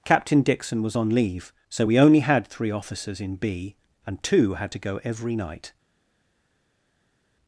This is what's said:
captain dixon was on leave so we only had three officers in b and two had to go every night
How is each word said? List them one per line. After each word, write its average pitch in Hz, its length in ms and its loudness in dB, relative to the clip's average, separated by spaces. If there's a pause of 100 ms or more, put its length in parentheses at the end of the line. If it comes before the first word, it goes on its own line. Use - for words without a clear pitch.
captain - 380 4
dixon 123 400 -2
was 110 160 -4
on 110 140 0
leave 104 420 0 (160)
so - 160 -4
we 113 160 4
only 151 220 8
had 127 260 0
three 113 240 -6
officers 101 480 -10
in 95 160 -8
b 95 400 -6 (320)
and 98 160 -10
two 113 320 2
had - 180 -8
to - 60 -12
go 98 240 -8
every 117 320 -6
night 85 380 -8 (1800)